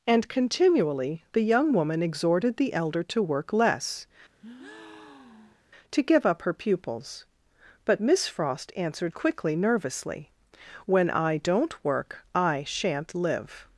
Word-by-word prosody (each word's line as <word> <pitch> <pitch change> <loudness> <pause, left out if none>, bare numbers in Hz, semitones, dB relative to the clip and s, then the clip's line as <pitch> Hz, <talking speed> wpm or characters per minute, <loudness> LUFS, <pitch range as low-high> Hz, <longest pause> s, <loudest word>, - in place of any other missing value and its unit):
And 230 -1 +4
continually 220 - +2
the 225 - +3
young 240 +7 +4
woman 160 -4 +1
exhorted 170 +8 +1
the 280 -3 0
elder 165 +1 -1
to 225 +6 -1
work 150 -1 -3
less, 230 +2 +1 1.9
to 295 - +3
give 310 +1 +4
up 170 - +1
her 175 - -1
pupils. 175 - -4 0.6
But - - +2
Miss 335 - +4
Frost - - -5
answered 170 -2 -4
quickly, 180 - -1
nervously: 190 - -2 0.5
"When 185 -2 +4
I 160 0 +1
don't 190 - -1
work - - -3
I 170 -6 +1
shan't 145 +2 -3
live." 175 -2 -4
175 Hz, 125 wpm, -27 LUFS, 160-230 Hz, 1.9 s, And